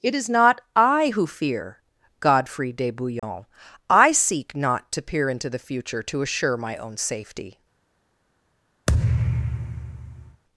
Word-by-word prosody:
It 250 +3 -1
is 270 -5 -2
not 240 +1 +5
I 280 +6 +5
who 210 -7 0
fear, 145 -4 -6 0.4
Godfrey 135 -2 +2
de 125 0 -4
Bouillon. 120 -2 -8 0.5
I 305 - +9
seek 150 - +2
not 125 -3 -2
to - - -3
peer 150 -6 -2
into 130 +2 -5
the 125 - -6
future 125 -3 -7
to 140 -2 -5
assure 130 -2 -1
my 115 -1 -8
own 110 -1 -13
safety." 105 -1 -7
135 Hz, 125 wpm, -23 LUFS, -, 0.5 s, I